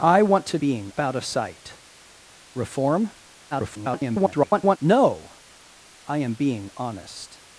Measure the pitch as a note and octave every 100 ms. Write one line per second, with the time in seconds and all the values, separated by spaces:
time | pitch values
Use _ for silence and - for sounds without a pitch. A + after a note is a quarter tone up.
0 | D#3+ F#3+ G#3+ G3 F#3+ E3 C#3+ A#2+ G2 A#2+
1 | C#3+ B2+ - C3+ G2+ - - - - -
2 | - - - - - B2+ A2+ - C3+ E3+
3 | A3 - - - - C#3 G#2+ G#2 G#2+ B2
4 | C3 A2+ F#3+ D3 C#3 G#3 G3 G3 D3+ A#3+
5 | A3 E2+ D2+ - - - - - - -
6 | - D3 C3 A2+ C#3 A2+ G2 - B2 G2+
7 | D#2+ - - - -